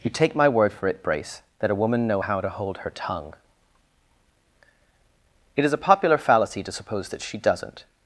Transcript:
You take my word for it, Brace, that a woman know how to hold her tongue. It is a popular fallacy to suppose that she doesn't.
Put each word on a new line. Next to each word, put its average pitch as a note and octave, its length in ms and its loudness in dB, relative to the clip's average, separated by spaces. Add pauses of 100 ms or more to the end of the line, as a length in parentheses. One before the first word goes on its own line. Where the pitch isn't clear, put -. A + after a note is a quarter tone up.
You A#2+ 80 -4
take D#3+ 260 0
my D3 140 6
word A2 240 4
for - 140 -4
it, - 160 -4
Brace, - 380 -4 (180)
that G#2 120 0
a G2+ 40 0
woman A#2 320 0
know G2+ 140 0
how F#2+ 220 -2
to G2 80 -4
hold F#2+ 300 -8
her - 120 -8
tongue. D#2 420 -8 (2250)
It D3 80 2
is D3 80 2
a D3 60 -2
popular F#3 400 4
fallacy G#2+ 440 2
to - 100 -8
suppose - 360 -8
that - 140 -10
she - 160 -10
doesn't. - 460 -4 (200)